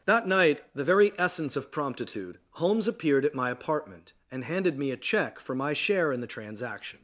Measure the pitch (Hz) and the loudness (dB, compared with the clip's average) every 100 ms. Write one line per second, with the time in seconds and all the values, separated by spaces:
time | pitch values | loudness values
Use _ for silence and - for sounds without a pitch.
0 | - 226 185 190 170 143 - 135 139 190 | 4 2 4 4 6 4 -4 -4 2 6
1 | 208 185 180 - 147 139 - - 143 123 | 6 4 0 0 -2 -4 -4 -4 -4 -4
2 | 113 107 92 87 _ - 175 220 208 - | -6 -6 -8 -14 _ -2 0 2 0 0
3 | 156 139 143 135 123 123 - 151 - 87 | 2 2 2 0 -4 -4 -2 -2 -4 -18
4 | - _ _ 131 123 180 180 139 139 127 | -20 _ _ -10 -4 0 0 0 -4 -4
5 | - 214 127 - - 131 139 147 - 196 | 0 0 -2 -6 -6 -4 -2 -2 0 2
6 | 160 127 117 - 107 107 120 101 - - | 2 0 -6 -10 -10 -8 -8 -8 -12 -14